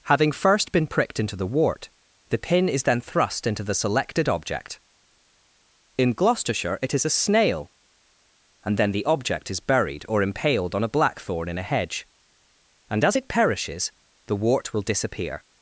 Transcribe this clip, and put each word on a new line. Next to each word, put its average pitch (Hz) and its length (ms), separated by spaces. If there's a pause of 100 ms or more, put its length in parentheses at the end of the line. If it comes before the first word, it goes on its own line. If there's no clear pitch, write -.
Having 147 280
first 196 400
been 147 160
pricked - 320
into 107 160
the 92 120
wart, 127 420 (400)
the 139 80
pin 180 300
is 135 160
then 123 180
thrust - 460
into 110 180
the 101 100
selected 127 560
object 80 500 (1160)
in 123 160
Gloucestershire 123 680
it 131 120
is 135 100
a 160 60
snail 151 640 (920)
and 104 140
then 101 140
the 101 120
object 135 460
is 92 100
buried 80 480
or 107 140
impaled 98 520
on 101 80
a 113 60
blackthorn 95 600
in 87 80
a 92 120
hedge, 104 380 (840)
and 110 140
as 202 140
it 262 120
perishes 113 640 (360)
the 107 80
wart 113 360
will 107 100
disappear. 90 600 (180)